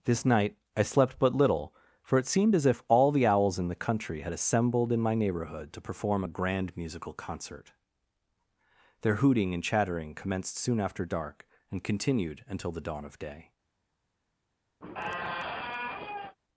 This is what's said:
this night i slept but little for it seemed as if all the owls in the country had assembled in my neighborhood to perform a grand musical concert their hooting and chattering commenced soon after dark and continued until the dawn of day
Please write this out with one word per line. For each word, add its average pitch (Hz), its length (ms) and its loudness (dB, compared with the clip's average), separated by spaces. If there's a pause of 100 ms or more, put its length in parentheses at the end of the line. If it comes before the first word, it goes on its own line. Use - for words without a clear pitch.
this 120 200 2
night 107 320 4 (180)
i 120 60 2
slept 131 380 4
but 131 160 4
little 110 400 2 (260)
for - 160 2
it 131 80 2
seemed 208 300 4
as 160 120 2
if 123 220 4
all 131 240 6
the 135 160 4
owls 101 320 4
in 90 80 -2
the 87 80 -2
country 98 460 -4
had 85 120 -6
assembled 120 600 0
in 117 80 2
my 113 160 2
neighborhood 82 580 -2
to - 80 -14
perform 98 420 -2
a 90 60 -4
grand 92 480 -2
musical 82 380 -10
concert - 580 -12 (1300)
their 107 160 2
hooting 107 380 4
and 87 100 -4
chattering 87 500 0
commenced 92 440 -4
soon 117 240 0
after 95 240 -4
dark 80 420 -6 (240)
and 95 100 -6
continued 101 640 -2
until 92 260 -6
the 82 100 -8
dawn 76 240 -8
of 73 120 -16
day 76 340 -14 (3000)